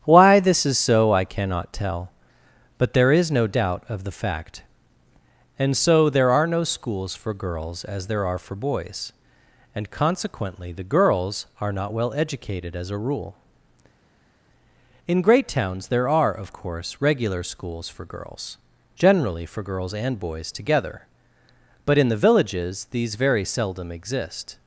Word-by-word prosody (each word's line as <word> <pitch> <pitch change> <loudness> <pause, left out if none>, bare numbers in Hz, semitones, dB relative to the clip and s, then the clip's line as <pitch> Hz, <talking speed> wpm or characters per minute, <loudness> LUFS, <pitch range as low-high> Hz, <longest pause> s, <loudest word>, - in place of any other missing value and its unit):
Why 185 +5 +10
this 185 -5 +4
is 135 -5 +3
so 110 -3 +5
I 95 -1 +3
cannot 95 -4 -5
tell, 90 -3 -6 0.7
but 125 - 0
there 130 0 +6
is 165 +1 +4
no 120 -5 +3
doubt 95 -3 -1
of 105 -5 -8
the 100 - -7
fact. - - -7 1.0
And 135 0 +1
so 160 -2 +6
there 130 -3 +4
are 150 +5 +4
no 170 0 0
schools 105 - -3
for 110 - -7
girls 85 -2 -7
as 100 -3 -8
there 105 -2 -2
are 90 0 -3
for 100 - -12
boys, 140 +8 -5 0.6
and 105 0 -7
consequently 115 - -3
the 95 +2 -10
girls 100 - +2
are 105 0 -3
not 100 +1 -6
well 115 +2 -2
educated 105 - -5
as 90 +1 -8
a 100 - -5
rule. 135 +7 -5 1.7
In 180 +1 +2
great 240 +7 +6
towns 95 -8 -4
there 125 +2 0
are, 155 0 +3
of 95 -4 -12
course, 85 -2 -9
regular 120 -11 0
schools 85 -2 -8
for - - -13
girls, - - -12 0.4
generally 140 - +3
for 110 - -9
girls 95 -1 -6
and 120 +1 -4
boys 80 -2 -7
together; - - -2 0.8
but 145 0 +4
in 135 -4 +5
the 110 -2 -2
villages 100 - +2
these 120 -3 -3
very 125 -3 +1
seldom 95 -6 -4
exist. 100 +11 -7
105 Hz, 155 wpm, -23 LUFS, 95-140 Hz, 1.7 s, Why